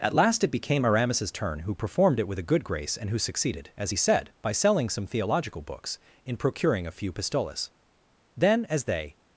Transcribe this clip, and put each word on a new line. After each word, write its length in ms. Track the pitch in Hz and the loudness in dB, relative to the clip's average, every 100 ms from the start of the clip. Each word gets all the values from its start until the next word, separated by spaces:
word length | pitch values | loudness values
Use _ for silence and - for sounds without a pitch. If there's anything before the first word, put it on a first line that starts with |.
At 140 | 107 | 2
last 280 | 113 208 226 | 4 4 4
it 80 | 156 | 0
became 320 | 120 - 143 | -2 0 2
Aramis's 480 | 123 107 123 120 101 | 4 4 4 0 -2
turn, 280 | - 95 78 | -4 -4 -2
who 160 | 87 | -4
performed 440 | 101 107 - 190 113 | -4 -2 4 4 4
it 80 | 98 | -2
with 120 | 95 | -4
a 100 | 85 | 0
good 140 | 165 | 0
grace 340 | - 78 73 - | 0 -4 -4 -6
and 140 | 104 | -4
who 80 | 110 | -2
succeeded, 500 | - - 135 - - - | -2 -2 -2 -4 -12 -8
as 140 | 101 | -4
he 80 | 98 | 0
said, 340 | - 156 - _ | 2 2 0 _
by 100 | 110 | -4
selling 380 | 107 202 202 117 | 2 2 2 0
some 180 | - 98 | -4 -4
theological 540 | 113 98 156 147 85 | -2 0 -2 -2 -10
books, 360 | 73 65 - - _ _ | -12 -12 -10 -12 _ _
in 140 | - 120 | -10 -2
procuring 480 | 135 - 170 104 85 | -2 2 2 2 -2
a 60 | |
few 200 | - 98 | -6 -6
pistoles. 600 | 85 - 143 87 - - _ _ _ _ _ _ - | -4 -4 -2 -4 -6 -12 _ _ _ _ _ _ 0
Then, 280 | 196 226 226 | 2 2 0
as 180 | 151 | -2
they 340 | 113 85 76 - _ | -2 -4 -4 -14 _